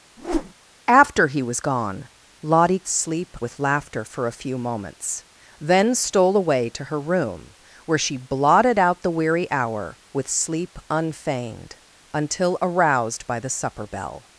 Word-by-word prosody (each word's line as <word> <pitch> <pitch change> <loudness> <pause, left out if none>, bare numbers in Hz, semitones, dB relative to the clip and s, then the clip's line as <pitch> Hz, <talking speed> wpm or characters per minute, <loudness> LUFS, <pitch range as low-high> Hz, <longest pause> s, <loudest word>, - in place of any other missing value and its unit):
After 255 - +7
he 145 +1 -3
was 120 -1 -3
gone, 120 -9 -4 0.3
Lottie 170 +4 +4
sleep 165 +2 -1
with 120 +4 -9
laughter 140 -5 -1
for 125 +2 -5
a 115 - -7
few 130 -2 -5
moments; 115 - -6 0.4
then 190 +9 +4
stole 195 -5 +3
away 150 - +2
to 140 - -10
her 150 +2 -4
room, 170 +2 -3 0.3
where 160 -1 +2
she 145 - 0
blotted 145 - +4
out 180 -2 +3
the 175 -3 -1
weary 160 +2 +1
hour 115 -7 -3
with 135 -1 -4
sleep 165 +2 -1
unfeigned, 150 -7 -5 0.4
until 160 +4 -1
aroused 170 -11 +1
by 120 -1 -4
the 130 +3 -8
supper 105 -4 -4
bell. - - -11
150 Hz, 140 wpm, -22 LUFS, 125-175 Hz, 0.4 s, After